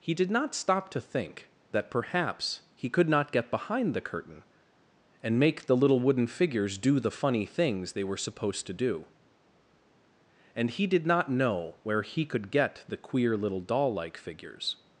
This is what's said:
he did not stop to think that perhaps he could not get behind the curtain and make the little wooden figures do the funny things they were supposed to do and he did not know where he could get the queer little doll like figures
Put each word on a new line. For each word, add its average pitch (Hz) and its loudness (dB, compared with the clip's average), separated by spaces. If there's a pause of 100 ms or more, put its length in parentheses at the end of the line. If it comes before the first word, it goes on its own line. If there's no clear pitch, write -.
he 170 -2
did 185 0
not 269 -2
stop 190 0
to 139 -4
think - -6 (180)
that - -2
perhaps - -4 (120)
he - -6
could 175 4
not 147 2
get 117 0
behind 202 -2
the 95 -2
curtain 80 -10 (800)
and 117 2
make 156 4
the 127 6
little 135 6
wooden 123 4
figures 107 0
do 135 4
the 110 0
funny 120 0
things 101 -2
they 101 -2
were 95 -4
supposed - -4
to 95 -8
do 92 -2 (1500)
and 120 0
he 196 0
did 180 2
not 170 2
know 110 0
where 107 0
he 156 -2
could 107 -4
get 135 0
the 104 -8
queer 120 0
little 98 -2
doll 120 0
like 82 -6
figures - -10 (240)